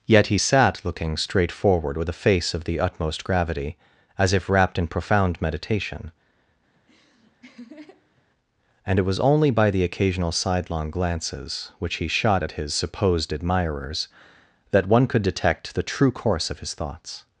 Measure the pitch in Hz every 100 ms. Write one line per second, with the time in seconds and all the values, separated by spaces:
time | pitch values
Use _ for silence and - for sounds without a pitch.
0 | - 107 104 101 - 135 113 - 90 -
1 | 80 78 - 98 87 - 104 90 76 78
2 | 82 - - 92 - 85 78 80 90 -
3 | 80 - - 92 82 78 71 - _ _
4 | _ - 95 98 - 95 92 - 82 90
5 | - 104 92 85 82 78 - 107 - 71
6 | 80 _ _ _ _ _ _ _ _ _
7 | _ _ _ _ 247 - 233 302 302 -
8 | _ _ _ _ _ _ _ _ - 95
9 | 92 95 131 151 151 110 107 95 87 -
10 | 98 90 85 - 95 90 87 82 78 87
11 | 90 85 - 69 69 - - _ 87 -
12 | 82 - 113 95 80 - 76 - 85 -
13 | 98 87 78 76 82 92 85 71 67 80
14 | - - - _ _ _ _ 98 95 113
15 | 127 120 98 - 87 80 - - - -
16 | 135 - 117 82 - 76 82 - 78 80
17 | - - _ _